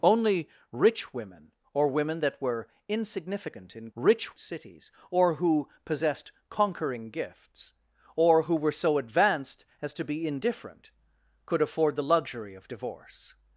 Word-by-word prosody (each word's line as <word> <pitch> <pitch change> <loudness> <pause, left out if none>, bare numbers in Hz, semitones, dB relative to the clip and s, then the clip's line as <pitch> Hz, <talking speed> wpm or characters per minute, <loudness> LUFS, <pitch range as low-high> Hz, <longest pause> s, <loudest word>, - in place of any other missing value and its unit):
Only 210 -7 +4 0.2
rich 220 - +3
women, 95 -10 -11 0.2
or 145 +1 +4
women 150 +3 -1
that 145 -2 -1
were 120 -4 -2 0.2
insignificant 200 - -2
in 115 0 -12
rich 220 - +3
cities, - - -4 0.2
or 180 -2 +4
who 155 -4 +1 0.2
possessed 155 -2 0 0.2
conquering 135 - -1
gifts, - - -7 0.4
or 165 0 +6
who 165 +1 +1
were 155 -1 +1
so 150 -1 +4
advanced 135 - +2 0.2
as 145 -1 0
to 165 - -4
be 155 +2 -4
indifferent, 150 - -4 0.5
could 165 -3 +1
afford 155 0 +1
the 145 -1 -3
luxury 120 -12 +1
of 95 - -19
divorce. - - -8
155 Hz, 135 wpm, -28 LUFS, 130-170 Hz, 0.5 s, or